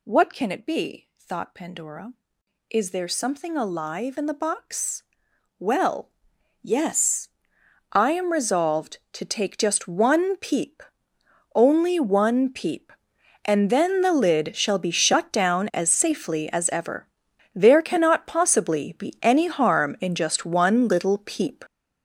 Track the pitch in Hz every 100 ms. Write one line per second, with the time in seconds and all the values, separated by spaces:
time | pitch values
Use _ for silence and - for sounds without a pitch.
0 | - 240 359 - 226 170 - 320 160 -
1 | _ _ _ 175 180 - 175 170 156 156
2 | 208 - _ _ _ _ _ 226 185 185
3 | 175 - 254 285 339 320 214 170 156 165
4 | 254 269 294 294 320 415 _ - - -
5 | _ _ _ _ _ _ 180 294 262 -
6 | - _ _ _ _ _ - 240 320 -
7 | - - - _ _ _ _ _ _ 196
8 | 240 339 359 320 226 180 160 156 156 -
9 | _ - 180 - 196 - 208 - - 175
10 | 233 320 370 381 - 262 - _ - _
11 | _ _ _ _ _ - 254 311 349 359
12 | 226 196 214 247 262 262 175 135 _ -
13 | _ _ _ _ - 208 202 247 359 381
14 | 370 320 185 156 156 - - 196 170 -
15 | - 269 - 220 180 180 208 - 170 -
16 | 330 302 - 160 156 170 170 170 - -
17 | _ _ _ _ _ 190 208 302 320 359
18 | 320 330 - 330 349 240 170 156 139 -
19 | - - 226 269 339 302 226 160 147 -
20 | 185 175 160 - 175 175 180 233 233 180
21 | 190 202 - - 196 - - _ _ _